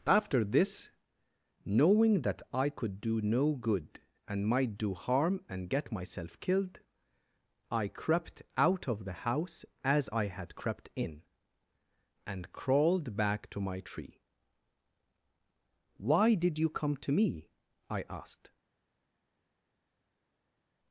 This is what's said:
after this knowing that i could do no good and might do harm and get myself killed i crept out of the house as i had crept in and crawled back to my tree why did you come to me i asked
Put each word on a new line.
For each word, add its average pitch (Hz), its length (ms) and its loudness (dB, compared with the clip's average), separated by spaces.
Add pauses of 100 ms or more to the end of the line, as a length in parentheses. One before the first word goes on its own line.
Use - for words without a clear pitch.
after 147 360 4
this 127 460 2 (720)
knowing 180 600 4
that 101 180 -2 (100)
i 135 180 0
could 101 300 -4
do 113 220 0
no 123 320 2
good 110 460 -2 (280)
and 101 200 -2
might 117 300 0
do 104 180 0
harm 156 520 0
and 92 220 -6
get 135 220 -2
myself 95 480 -6
killed 185 400 0 (920)
i 110 180 0
crept - 540 -2 (160)
out 175 300 2
of 107 180 -4
the 92 80 -6
house 135 500 -4 (200)
as 143 260 2
i 110 160 0
had 92 300 -8
crept - 400 -6
in 82 280 -6 (1000)
and 95 260 -8
crawled 147 640 0
back 104 360 -2
to 101 100 -6
my 95 200 -4
tree - 420 -12 (1800)
why 175 360 4
did 170 240 2
you 156 120 2
come 147 280 -2
to - 140 -4
me 143 380 0 (400)
i 104 200 -4
asked - 420 -12 (2500)